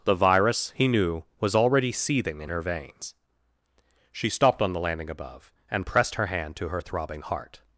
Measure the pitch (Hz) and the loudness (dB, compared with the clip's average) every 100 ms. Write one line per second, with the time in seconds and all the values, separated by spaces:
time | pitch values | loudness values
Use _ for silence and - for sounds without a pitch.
0 | - 92 95 95 107 120 - - 131 117 | 2 4 6 6 4 0 -6 0 2 4
1 | 87 82 - _ 104 110 123 135 127 - | 2 -2 -10 _ 0 4 4 4 0 -4
2 | - 139 95 76 76 85 85 85 67 _ | -2 -2 -2 -6 -6 -4 -4 -6 -8 _
3 | - _ _ _ _ _ _ _ _ _ | -18 _ _ _ _ _ _ _ _ _
4 | _ - 117 - 131 - 98 87 85 80 | _ -4 -4 4 4 4 -2 0 -2 -4
5 | 80 71 67 64 _ _ _ 101 92 123 | -8 -10 -12 -14 _ _ _ -6 0 0
6 | 117 - 101 92 78 80 82 87 - 90 | 0 -2 -4 -4 -6 -8 -6 -6 -6 -8
7 | 78 76 - 76 - - _ | -6 -10 -6 -8 -8 -20 _